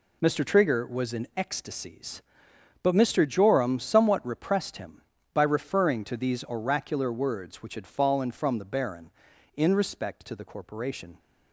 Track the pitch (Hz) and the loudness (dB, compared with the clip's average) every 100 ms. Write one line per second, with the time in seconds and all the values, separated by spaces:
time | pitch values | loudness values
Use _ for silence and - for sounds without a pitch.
0 | _ _ 165 - 143 202 196 120 120 123 | _ _ 0 0 4 4 6 2 -2 -4
1 | 120 117 120 - 185 - - - - - | -4 -4 -6 -6 -6 -8 -8 -12 -12 -14
2 | - - _ _ _ _ _ _ 180 180 | -14 -14 _ _ _ _ _ _ 2 4
3 | 233 - 147 180 214 160 123 127 - 220 | 4 4 2 4 6 6 2 -2 4 4
4 | 220 202 123 117 - 196 - - 90 - | 4 0 -2 -8 -2 -2 -2 -12 -16 -18
5 | _ _ _ 151 147 147 - 196 175 117 | _ _ _ 0 2 2 0 2 2 0
6 | 101 120 127 120 - 117 113 143 - 147 | -4 -4 -2 -2 -4 -4 0 -2 -2 -2
7 | 131 117 139 107 87 - 110 - 95 - | -2 -2 -4 -4 -10 -14 -12 -12 -10 0
8 | 139 139 127 - 147 117 98 135 120 85 | 2 2 -2 -2 -2 -2 -4 -4 -4 -6
9 | 82 _ _ _ _ - 160 196 196 - | -16 _ _ _ _ 0 2 2 0 -4
10 | 104 - - 101 98 104 - 110 131 135 | -6 -6 -14 -12 -10 -14 -12 -8 -6 -8
11 | 85 82 _ _ _ | -14 -18 _ _ _